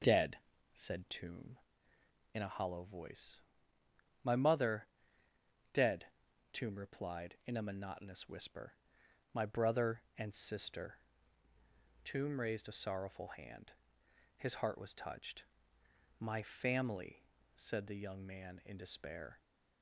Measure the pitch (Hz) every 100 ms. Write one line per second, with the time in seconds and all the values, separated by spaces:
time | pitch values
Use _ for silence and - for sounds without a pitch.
0 | - 101 76 - _ _ _ - - 90
1 | 95 - 87 87 - 123 _ _ _ _
2 | _ _ _ 110 98 - 95 87 92 92
3 | 80 - - - - _ _ _ _ _
4 | _ _ 131 123 147 160 120 107 - _
5 | _ _ _ _ _ _ _ - 120 90
6 | - _ _ _ _ - 117 98 98 -
7 | 92 87 87 - - 120 104 98 98 -
8 | 98 92 - - - - - - _ _
9 | - _ _ 120 110 117 113 117 117 113
10 | _ - 107 - - 104 - - 85 -
11 | _ _ _ _ - - - - - -
12 | - 139 143 139 117 110 - - - 95
13 | 95 - 90 - 64 57 - - _ _
14 | _ - - _ 131 - 110 - 101 -
15 | - - - - - _ _ _ _ -
16 | _ - 113 110 107 - 127 127 127 98
17 | - - - _ _ - - 110 101 101
18 | 101 95 95 95 92 90 95 98 90 -
19 | 71 82 67 - _ _ _ _